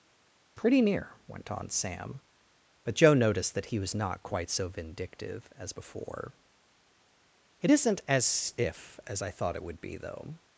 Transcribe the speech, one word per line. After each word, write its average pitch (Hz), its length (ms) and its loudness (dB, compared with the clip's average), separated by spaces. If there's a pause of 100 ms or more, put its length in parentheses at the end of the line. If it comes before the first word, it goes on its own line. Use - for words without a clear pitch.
(580)
"Pretty 247 240 6
near," 202 300 2 (160)
went - 240 -12
on 95 180 -8
Sam, 95 500 -6 (640)
but 113 120 -4
Joe 151 180 10
noticed 110 400 2
that 101 120 -4
he 117 120 -4
was 95 160 -4
not 92 300 -4
quite 87 260 -4
so 95 180 -2
vindictive 90 880 -10
as - 160 -10
before. - 640 -12 (1300)
"It 175 100 6
isn't 254 380 6
as - 480 0
if - 520 -4
as 101 160 -6
I 90 80 -4
thought 85 240 -2
it 85 80 -8
would 85 180 -12
be, 90 160 -10
though." - 380 -10 (220)